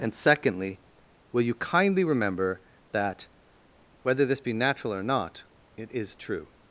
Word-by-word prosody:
And 115 -1 -2
secondly, 95 -11 +3 0.5
will 120 0 +3
you 120 0 0
kindly 190 - +3
remember 95 - 0 0.3
that, 100 -3 -2 0.7
whether 130 +2 +3
this 135 +1 0
be 125 - -3
natural 125 +2 +1
or 95 -2 -4
not, - - -2 0.3
it 110 0 -12
is 105 - -5
true? - - -7
115 Hz, 145 wpm, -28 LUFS, 95-140 Hz, 0.7 s, secondly